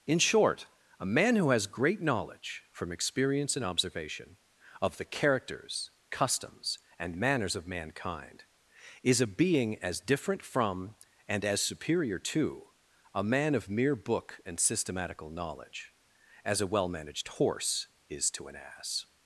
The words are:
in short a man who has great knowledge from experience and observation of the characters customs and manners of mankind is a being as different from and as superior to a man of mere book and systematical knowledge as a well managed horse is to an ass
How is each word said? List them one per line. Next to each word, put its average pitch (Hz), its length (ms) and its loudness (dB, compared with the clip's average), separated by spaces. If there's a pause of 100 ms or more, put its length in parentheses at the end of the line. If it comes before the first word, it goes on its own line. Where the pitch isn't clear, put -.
in 156 100 4
short 175 500 6 (320)
a - 60 -8
man 165 300 4
who 170 160 6
has 113 160 4
great 160 340 0
knowledge - 720 -2
from 87 200 -6
experience 139 640 0
and 98 80 -2
observation 90 760 -4 (440)
of 95 160 0
the 95 80 -6
characters - 880 -2 (180)
customs - 720 -2 (180)
and 85 200 -6
manners 113 380 2
of 82 120 -6
mankind 80 760 -8 (580)
is 120 180 6
a 123 60 4
being 123 500 2
as 90 240 -4
different 185 400 0
from 101 540 0 (320)
and 101 180 -2
as 101 160 2
superior 143 560 -2
to 98 520 -2 (440)
a 98 100 -2
man 139 300 2
of 107 160 0
mere 123 260 2
book 110 480 -4
and 87 160 -8
systematical 90 680 -2
knowledge 80 640 -10 (500)
as 104 180 0
a 101 60 0
well 92 220 2
managed 76 380 -8
horse - 600 0 (220)
is 71 220 -2
to 71 160 -10
an 69 80 -12
ass - 500 -10 (200)